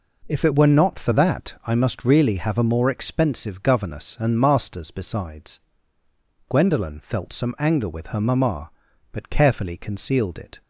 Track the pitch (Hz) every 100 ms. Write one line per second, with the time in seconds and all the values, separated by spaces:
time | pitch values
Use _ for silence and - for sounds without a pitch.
0 | _ _ - 156 160 143 147 147 185 -
1 | - 110 180 - - - - 117 127 -
2 | 120 151 135 95 110 101 113 117 127 127
3 | - - 160 123 107 92 - 123 98 76
4 | - - 113 117 139 143 - 90 80 -
5 | - 107 87 78 - - _ _ _ _
6 | _ _ _ _ _ 131 190 143 82 76
7 | - 104 - - 123 - 147 160 98 80
8 | - 107 110 127 131 78 76 _ _ _
9 | _ - - - 147 - 90 85 - 101
10 | - 135 101 82 - -